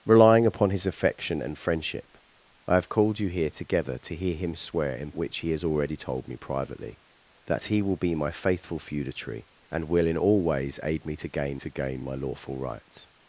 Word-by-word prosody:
Relying 115 +1 +10
upon 100 -3 +3
his 95 -1 +1
affection 95 - 0
and - - -7
friendship, 80 -2 -3 0.5
I - - +3
have 90 -1 +4
called 105 -1 +3
you 100 -3 0
here 85 -4 -1
together 60 - -2
to - - -6
hear 90 +1 -2
him 85 0 -4
swear - - -1
in 75 0 -8
which - - -3
he 85 - -2
has 80 0 -1
already 75 -2 0
told 65 -3 -6
me - - -9
privately - - -7 0.5
that - - -1
he 105 -1 +2
will 100 -2 0
be 90 -1 0
my 75 -2 -1
faithful 90 +1 -2
feudatory, 70 -2 -7 0.2
and 80 0 -3
will 85 +1 +3
in 80 0 +1
all 100 +3 +5
ways 70 -5 0
aid 80 +1 -2
me 75 -1 -5
to - - -6
gain 70 -1 -4
to 70 - -8
gain 65 -1 -5
my 65 0 -6
lawful 65 0 -6
rights." 65 0 -9
80 Hz, 205 wpm, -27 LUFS, 70-95 Hz, 0.5 s, Relying